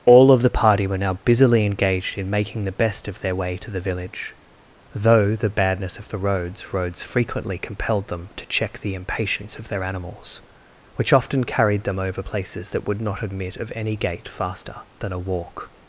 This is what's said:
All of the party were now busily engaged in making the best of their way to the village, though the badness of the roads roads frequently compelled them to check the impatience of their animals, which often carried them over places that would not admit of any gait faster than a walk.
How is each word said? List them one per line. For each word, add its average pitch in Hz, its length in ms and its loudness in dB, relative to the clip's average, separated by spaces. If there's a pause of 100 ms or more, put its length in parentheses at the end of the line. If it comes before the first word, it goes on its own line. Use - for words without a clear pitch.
All 127 240 10
of 123 100 8
the 123 80 4
party 101 380 4
were 95 100 -2
now 95 280 -2
busily 120 380 6
engaged 98 540 0
in 95 100 -4
making 104 380 -2
the 95 60 -2
best 107 360 -2
of 101 120 -10
their 92 160 -2
way 90 220 -4
to - 120 -10
the 98 120 -4
village, 90 540 -6 (600)
though 107 400 6
the 107 140 0
badness 95 500 0
of 98 100 -14
the - 80 -6
roads 92 560 -2
roads 90 300 -4
frequently 110 560 -2
compelled 104 480 -4
them 87 280 -10
to - 120 -14
check - 320 -4
the 95 160 -6
impatience - 640 -6
of 107 100 -12
their 95 160 -4
animals, 92 580 -6 (540)
which - 180 2
often 135 300 2
carried 104 400 2
them 95 160 -2
over 95 240 -4
places 98 480 -6
that - 180 -4
would 104 140 -2
not 104 200 -4
admit 95 360 -6
of 113 180 -8
any 110 220 -4
gait 90 320 -4
faster - 460 -6 (240)
than 98 120 -4
a 90 80 -4
walk. 90 500 -6 (180)